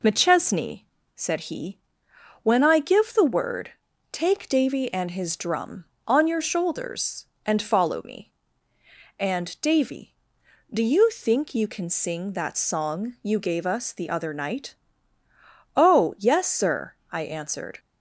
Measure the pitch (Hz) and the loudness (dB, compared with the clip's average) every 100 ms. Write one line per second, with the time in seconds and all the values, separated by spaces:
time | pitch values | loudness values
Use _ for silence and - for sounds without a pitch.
0 | 220 208 - 359 - 175 87 - _ _ | 2 2 6 4 4 -2 -4 -10 _ _
1 | _ - - 160 - 139 160 - _ _ | _ -10 -4 -4 -4 -8 -8 -10 _ _
2 | _ - - - - 240 294 320 302 392 | _ -20 -20 -4 2 4 6 4 4 2
3 | 440 - 302 175 - 90 - _ _ _ | 4 4 4 2 -2 -6 -8 _ _ _
4 | _ - 359 392 - 262 262 269 262 185 | _ -2 0 0 0 2 2 0 -2 -4
5 | 180 180 175 - 175 156 - - - _ | -4 -4 -6 -6 -4 -4 -6 -14 -18 _
6 | - 269 320 330 311 349 359 - - - | 0 2 2 -2 -2 -2 -2 -4 -8 -8
7 | - - - _ - 214 - 202 170 82 | -8 -10 -20 _ -2 -2 2 2 2 -2
8 | - - - _ _ _ _ _ _ - | -8 -18 -20 _ _ _ _ _ _ -20
9 | - - 196 180 175 - - 320 277 - | -20 -6 -4 -2 -6 -4 0 2 0 -6
10 | - _ _ _ _ _ _ 214 226 320 | -16 _ _ _ _ _ _ -2 2 4
11 | 453 - - 240 302 - 214 - 175 - | 4 2 0 0 0 -2 -2 -4 -6 -4
12 | 180 170 196 180 156 - - 165 151 160 | -4 -6 -6 -6 -6 -4 -4 -2 -2 -4
13 | 233 - 202 214 175 170 180 226 - - | -6 -6 -2 -2 0 -2 -2 -4 -6 -8
14 | 165 170 160 147 147 262 - _ _ _ | -4 -4 -4 -6 -6 -6 -10 _ _ _
15 | _ _ _ _ - - _ - 339 311 | _ _ _ _ -20 -20 _ 4 6 6
16 | 165 - 202 320 - - 190 117 - _ | 4 0 2 2 0 0 0 0 -6 _
17 | _ 170 160 156 147 - - - _ _ | _ -8 -6 -8 -8 -8 -10 -14 _ _